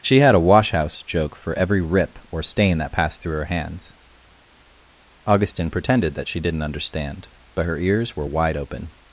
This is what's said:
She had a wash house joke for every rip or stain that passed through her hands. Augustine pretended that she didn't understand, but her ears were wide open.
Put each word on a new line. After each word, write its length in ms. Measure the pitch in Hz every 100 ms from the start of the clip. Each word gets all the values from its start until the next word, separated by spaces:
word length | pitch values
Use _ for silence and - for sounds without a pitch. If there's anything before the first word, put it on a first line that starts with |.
She 180 | - 131
had 160 | 143
a 40 | 101
wash 320 | 85 104 107
house 320 | 85 76 -
joke 320 | - 85 73
for 220 | - - 80
every 240 | 92 101
rip 360 | 82 92 82 - -
or 100 | 82
stain 380 | - - 101 80
that 120 | 73
passed 300 | - 82 -
through 120 | 85
her 120 | 78
hands. 480 | 73 85 78 85 - - _ _ _ _ _ _ _ _ _ _ _ _ -
Augustine 420 | 101 104 - 80
pretended 460 | 90 - 127 82
that 120 | 73 71
she 120 | 87
didn't 240 | 85 82
understand, 640 | 76 76 - 80 73 71 - - _
but 120 | -
her 120 | 85 78
ears 380 | 90 104 -
were 100 | -
wide 320 | 73 76 80
open. 360 | 73 71 69 80 - _